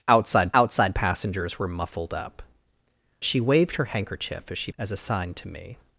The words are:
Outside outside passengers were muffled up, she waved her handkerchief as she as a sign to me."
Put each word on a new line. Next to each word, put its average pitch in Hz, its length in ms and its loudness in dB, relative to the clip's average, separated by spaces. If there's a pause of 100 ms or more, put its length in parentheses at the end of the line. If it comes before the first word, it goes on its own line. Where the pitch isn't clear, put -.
Outside 110 460 6
outside 110 420 4
passengers 92 640 -2
were 98 100 -4
muffled 85 460 -6
up, - 300 -10 (800)
she - 160 0
waved 143 360 4
her 135 100 0
handkerchief 92 680 -8
as 87 60 -6
she - 200 -8
as 101 120 -6
a 98 60 -4
sign 90 380 -4
to - 140 -10
me." 82 300 -16 (200)